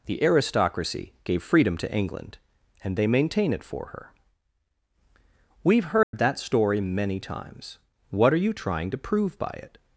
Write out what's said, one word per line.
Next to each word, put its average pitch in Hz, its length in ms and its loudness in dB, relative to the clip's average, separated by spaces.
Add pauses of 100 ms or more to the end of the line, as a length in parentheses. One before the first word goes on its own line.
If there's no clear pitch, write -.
The - 180 -2
aristocracy 123 880 0 (100)
gave 90 200 0
freedom 107 360 4
to - 140 -6
England, 92 460 -4 (440)
and 95 140 -4
they 104 120 2
maintain 151 440 2
it 90 120 -4
for - 240 -10
her." - 260 -18 (1500)
"We've 185 300 2
heard 220 280 0
that 127 200 2
story 104 400 2
many 95 400 -2
times; - 600 -12 (300)
what 110 220 6
are 170 120 2
you 214 100 0
trying 87 380 -4
to 127 60 -6
prove 208 420 -2
by - 180 -6
it?" - 220 -18 (160)